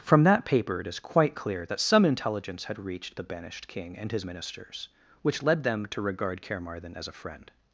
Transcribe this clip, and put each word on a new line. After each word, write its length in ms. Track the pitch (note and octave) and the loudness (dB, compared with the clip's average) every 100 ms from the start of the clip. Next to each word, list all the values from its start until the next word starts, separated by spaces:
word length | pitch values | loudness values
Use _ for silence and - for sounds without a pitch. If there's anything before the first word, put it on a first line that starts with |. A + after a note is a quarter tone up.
From 220 | - D3+ | 8 8
that 220 | E3 G#3+ | 8 6
paper 360 | - B2+ - F2+ | 4 2 2 -4
it 60 | F2+ | -6
is 120 | - | -10
quite 360 | - E3 D3+ | 2 4 4
clear 320 | - - F#2 | 0 -6 -6
that 140 | E2+ G2+ | -6 -4
some 260 | - G#3+ | 4 6
intelligence 580 | F3+ C3 A2+ G#2+ G2 F#2 | 6 4 -2 -4 -6 -10
had 160 | - G#2+ | -8 -6
reached 360 | G2 F2+ - | -6 -8 -8
the 80 | - | -10
banished 440 | F2+ F2 F2 - - | -8 -10 -10 -14 -12
King 300 | - F2 F2+ | -10 -10 -8
and 140 | G#2+ | -4
his 140 | A2 | -4
Ministers 640 | F#2 F2 - - - - - _ _ _ | -4 -8 -10 -12 -14 -14 -16 _ _ _
which 200 | D3+ - | -2 0
led 220 | C#3+ D#3+ | 0 2
them 240 | B2+ A2 G#2 | 2 -2 -4
to 140 | - | -4
regard 420 | G2+ F#2+ G2+ F#2 | -4 -2 -4 -4
Caermarthen 520 | - G2 E2+ E2+ F2 | -6 -8 -6 -10 -10
as 120 | E2+ E2 | -10 -12
a 60 | |
friend. 380 | - F2 D2+ - _ _ | -12 -14 -14 -18 _ _